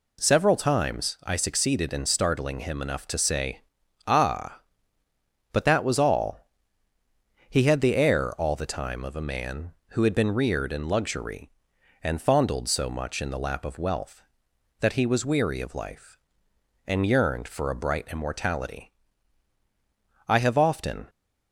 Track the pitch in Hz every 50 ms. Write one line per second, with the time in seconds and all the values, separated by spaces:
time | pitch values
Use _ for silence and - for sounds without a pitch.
0 | _ _ _ - - - 180 160 185 208 175 - - 147 147 117 78 65 58 58
1 | - - - _ - - 90 87 - - - - - - 139 87 82 71 73 71
2 | 69 - - - 95 87 80 71 67 69 67 65 67 90 78 71 69 69 67 69
3 | - - - 80 - - 80 69 67 65 - - _ _ _ _ _ _ _ _
4 | _ - 120 151 143 80 57 - - - - - _ _ _ _ _ _ _ _
5 | _ _ _ _ _ _ _ _ _ _ - 110 - 143 156 143 98 131 127 -
6 | 143 143 92 60 55 53 - - _ _ _ _ _ _ _ _ _ _ _ _
7 | _ _ _ _ _ _ _ _ _ _ - 135 123 143 151 147 135 127 - -
8 | 147 156 104 73 65 60 - - 82 78 76 71 78 - - - 69 64 62 62
9 | 65 67 71 78 78 71 67 64 62 64 65 71 82 90 - _ _ _ - 120
10 | 110 110 92 117 110 104 101 117 139 123 90 71 67 67 73 76 76 78 95 113
11 | 110 - - 67 57 55 50 - - _ _ _ _ _ _ _ _ _ _ _
12 | - 80 82 80 - - 131 147 139 - 73 64 58 - - - 69 64 62 64
13 | 64 65 - - 73 67 67 65 69 71 67 - - 76 - - 82 92 90 62
14 | 52 - - - _ _ _ _ _ _ _ _ _ _ _ _ - 113 - 131
15 | 127 117 123 120 127 135 156 147 117 82 67 64 64 58 - 69 53 50 50 -
16 | - - - _ _ _ _ _ _ _ _ _ _ _ _ _ _ - 95 95
17 | 98 98 123 135 110 76 64 60 57 - - - 76 69 67 64 71 71 76 78
18 | - - 85 78 76 76 78 - - 92 85 71 64 - - - - _ _ _
19 | _ _ _ _ _ _ _ _ _ _ _ _ _ _ _ _ _ _ _ _
20 | _ _ _ _ _ - 107 117 123 123 120 143 151 165 151 - - 71 53 -
21 | - - _ _ _ _ _ _ _ _